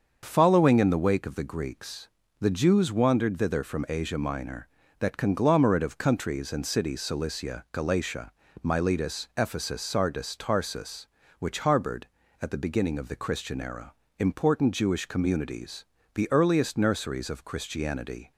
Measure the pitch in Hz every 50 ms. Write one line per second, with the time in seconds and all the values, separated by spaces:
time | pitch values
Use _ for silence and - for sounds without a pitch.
0 | _ _ _ _ - - - 156 160 180 185 180 165 143 123 117 107 95 85 82
1 | 82 98 98 92 - - 67 - 73 65 - 82 71 65 62 _ - - - -
2 | - _ _ _ _ _ _ _ 104 104 92 90 127 175 196 202 190 131 104 107
3 | 120 131 131 113 113 113 98 82 113 87 82 73 67 - - 78 69 - 78 80
4 | 80 - 87 76 73 71 71 67 64 62 65 60 - _ _ _ _ _ _ _
5 | - 95 - - - 101 92 87 113 147 165 160 139 113 95 85 78 73 - _
6 | - 139 123 - - 85 71 69 69 - - 76 69 - - 117 87 76 67 64
7 | - - 80 73 80 78 - - - 69 62 58 - _ - 78 78 80 92 92
8 | 85 - - 62 58 - _ _ _ _ _ - - 82 82 85 87 92 92 80
9 | 78 73 - - - _ _ - 113 - - 82 - - 71 - - - - 107
10 | 95 87 73 69 67 - - _ - - 110 98 85 - - - - - - -
11 | - _ _ _ _ _ _ _ 87 85 - - - 151 151 123 - 65 62 60
12 | - _ _ _ _ _ _ _ - 87 - 73 - 85 82 110 98 85 76 73
13 | 67 64 - - - - 85 - - - 71 65 64 62 62 58 60 - _ _
14 | _ _ _ _ 101 95 - - - 156 151 - 143 120 98 - 110 98 90 85
15 | - _ - 95 87 90 90 78 71 62 62 58 60 - - - - _ _ _
16 | _ _ _ 107 107 - 135 147 170 175 170 156 127 - - 117 107 107 104 -
17 | - - 67 65 65 - 78 - _ - - 73 - - - 80 76 76 73 64
18 | 60 62 60 60 62 _ _